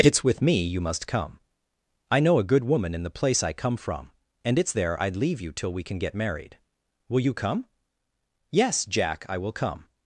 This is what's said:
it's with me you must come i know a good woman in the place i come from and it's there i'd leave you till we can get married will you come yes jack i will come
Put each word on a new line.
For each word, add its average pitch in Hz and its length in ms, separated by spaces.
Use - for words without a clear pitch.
it's 143 200
with 123 180
me 123 220
you 87 180
must 82 240
come - 340
i 131 100
know 160 200
a 95 100
good 135 140
woman 113 320
in 85 80
the 85 160
place 131 240
i 82 100
come 120 240
from 73 320
and 123 140
it's 185 160
there 85 260
i'd 95 160
leave 135 240
you 82 120
till 92 200
we 90 120
can 95 160
get 85 160
married 98 420
will 123 120
you 127 160
come 151 300
yes 220 360
jack 90 440
i 92 80
will 98 140
come 78 340